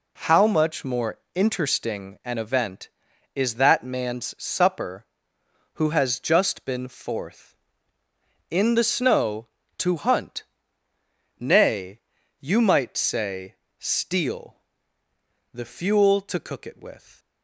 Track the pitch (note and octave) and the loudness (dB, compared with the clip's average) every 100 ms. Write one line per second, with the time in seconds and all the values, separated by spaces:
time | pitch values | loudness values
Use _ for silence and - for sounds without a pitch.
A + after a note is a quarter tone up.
0 | _ - - E3 G#3+ F3+ D#3+ - C3+ B2 | _ -10 2 4 6 4 2 -2 -6 -4
1 | A2+ - _ F3+ G#3+ - D3+ - A#2 G2+ | -4 -6 _ 0 0 2 -2 -2 -2 -6
2 | G2 F#2+ B2 A#2 A2 B2+ G#2+ F#2 - _ | -10 -12 -6 -6 0 0 -2 -6 -18 _
3 | _ _ _ - B2+ A2 C#3 D#3+ B2+ B2+ | _ _ _ -4 -4 2 4 4 0 -4
4 | B2 B2 - - - - F3+ - F#2+ F#2+ | -4 -4 -8 -8 -6 2 0 0 -8 -8
5 | _ _ _ _ _ _ _ - D#3 D#3+ | _ _ _ _ _ _ _ -2 0 2
6 | C3+ - - E3 F#3+ - - B2+ B2+ - | 0 -4 2 2 2 -6 -6 -6 -8 -10
7 | - A2 E2+ - - _ _ _ _ _ | -6 -6 -6 -14 -20 _ _ _ _ _
8 | _ _ _ _ _ F3 A3 A#3 A3+ - | _ _ _ _ _ 0 2 2 2 0
9 | B3+ F3+ A2+ G#2 A#2 _ _ - F3+ E3 | 2 2 0 -4 -12 _ _ -4 -2 0
10 | A#3+ A3+ F2+ - _ _ _ _ _ _ | 0 0 -2 -14 _ _ _ _ _ _
11 | _ _ _ _ B2+ F#3+ E3+ G#2 F#2 G#2 | _ _ _ _ 2 4 4 0 -6 -12
12 | _ _ _ _ C3+ G#3+ A3 D#3 B2 - | _ _ _ _ 0 2 4 4 2 -4
13 | - A#2 G#2 F#2+ F#2+ _ _ _ - - | -2 -2 -4 -6 -10 _ _ _ -6 -4
14 | - F#3 C#3+ F#2 - _ _ _ _ _ | -2 -2 -2 -4 -10 _ _ _ _ _
15 | _ _ _ _ _ A#2+ A#2 - F3+ G#3 | _ _ _ _ _ -12 -10 -4 0 4
16 | G3+ G3+ - E3+ - C#3 - - F#2 - | 4 2 -2 -6 -6 -10 -12 -14 -16 -16
17 | - - _ _ | -20 -20 _ _